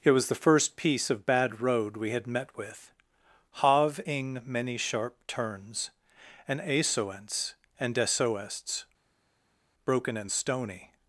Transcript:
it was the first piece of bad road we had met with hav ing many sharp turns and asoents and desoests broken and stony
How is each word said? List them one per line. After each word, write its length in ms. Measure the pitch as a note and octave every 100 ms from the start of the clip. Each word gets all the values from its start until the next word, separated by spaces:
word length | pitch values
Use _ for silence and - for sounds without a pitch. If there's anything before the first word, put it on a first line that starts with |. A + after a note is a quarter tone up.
it 80 | -
was 180 | C3 B2
the 60 |
first 420 | - E3 D3+ - -
piece 340 | E3 C3 -
of 160 | A2+ -
bad 340 | B2+ B2+ A2
road 340 | B2+ A#2+ G#2
we 140 | G#2+ A2
had 160 | A#2+
met 320 | A#2 B2 C#3 -
with 340 | G#2 G#2+ - _ _ _ _ _ _ -
hav 440 | C#3+ C#3 D3+ C#3+
ing 380 | - C#3+ C3 B2+
many 320 | A#2+ A#2+ B2 A#2+
sharp 400 | - A2+ A#2+ _ -
turns 600 | - A2 G2 G2+ A2+ - _ _ _ - - -
and 140 | C#3
asoents 920 | E3 C#3+ D#3 - G2+ F#2+ G#2 - - - _ _
and 160 | B2
desoests 880 | A#2+ A2 - B2 G#2 G2+ - - - - _ _ _ _ _ _ _ _ _ -
broken 320 | C3 B2+ A2
and 120 | G2+
stony 640 | - - C3 A2+ F#2+ - _